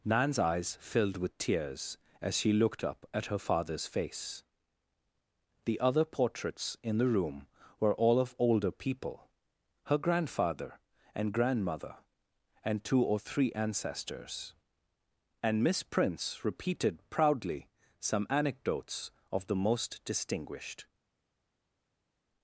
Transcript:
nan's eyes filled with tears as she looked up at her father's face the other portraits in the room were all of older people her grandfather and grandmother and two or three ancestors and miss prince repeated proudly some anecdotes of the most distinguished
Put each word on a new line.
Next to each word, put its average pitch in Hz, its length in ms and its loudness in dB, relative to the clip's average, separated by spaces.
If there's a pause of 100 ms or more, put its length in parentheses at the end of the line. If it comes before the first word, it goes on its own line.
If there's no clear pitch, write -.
nan's 123 360 2
eyes 87 420 0
filled 101 360 0
with 90 200 -4
tears 76 600 -4 (220)
as 95 140 -2
she 107 180 2
looked 107 300 2
up 73 300 -6
at - 140 -4
her 104 100 -2
father's 82 480 -2
face - 580 -6 (1200)
the 113 140 0
other 131 260 4
portraits - 800 -2
in 110 140 0
the 120 80 4
room 82 420 0 (320)
were 107 140 4
all 117 260 4
of 127 200 -2
older 110 320 4
people - 580 -6 (560)
her 147 140 4
grandfather 98 800 0 (340)
and 107 200 -2
grandmother 110 640 0 (680)
and 107 180 0
two 131 200 4
or 101 160 2
three 131 340 0
ancestors - 1040 -6 (880)
and 110 200 2
miss 175 200 2
prince - 600 -2
repeated 110 560 -2 (120)
proudly 107 580 0 (300)
some 104 300 0
anecdotes 135 840 -2 (220)
of 95 140 -2
the 101 80 0
most 104 500 0
distinguished - 840 -6 (1500)